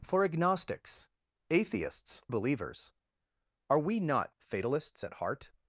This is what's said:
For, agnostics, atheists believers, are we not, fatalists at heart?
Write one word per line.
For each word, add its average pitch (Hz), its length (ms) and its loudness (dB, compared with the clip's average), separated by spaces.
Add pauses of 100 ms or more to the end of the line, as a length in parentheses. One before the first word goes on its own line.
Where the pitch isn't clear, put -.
For, 185 220 2
agnostics, 175 840 -2 (400)
atheists 120 760 0
believers, 113 680 -2 (760)
are 143 80 6
we 202 220 0
not, 143 380 2
fatalists 117 680 -2
at - 120 -8
heart? 104 360 -6 (180)